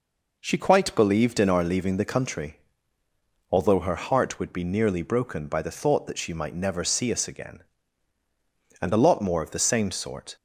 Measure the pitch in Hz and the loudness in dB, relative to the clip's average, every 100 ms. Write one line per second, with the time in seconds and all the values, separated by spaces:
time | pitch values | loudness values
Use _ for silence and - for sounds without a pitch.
0 | _ _ _ _ - 180 - 190 190 - | _ _ _ _ -4 -2 4 4 4 4
1 | 101 104 120 120 98 90 85 92 92 95 | 4 6 4 4 4 4 2 0 0 -2
2 | 104 127 131 - 76 - _ _ _ _ | 0 -2 -2 -6 -10 -14 _ _ _ _
3 | _ _ _ _ _ 90 90 95 90 82 | _ _ _ _ _ 2 4 2 2 -6
4 | - 131 95 - 90 92 87 101 110 90 | 0 0 0 -4 -8 -6 -4 0 0 0
5 | 82 120 127 82 73 80 80 - 147 143 | -2 -4 -2 -8 -4 -4 -4 -4 0 0
6 | - - - 82 78 85 95 87 85 - | -2 -10 -8 -6 -8 -4 -4 -2 -4 -2
7 | 123 98 - - - - _ _ _ _ | -2 -4 -6 -10 -16 -16 _ _ _ _
8 | _ _ _ _ _ _ _ _ 80 107 | _ _ _ _ _ _ _ _ 0 4
9 | 151 - 98 85 76 85 - 120 98 - | 4 4 0 -2 -4 -2 0 0 -2 -4
10 | 69 65 - - | -8 -12 -16 -20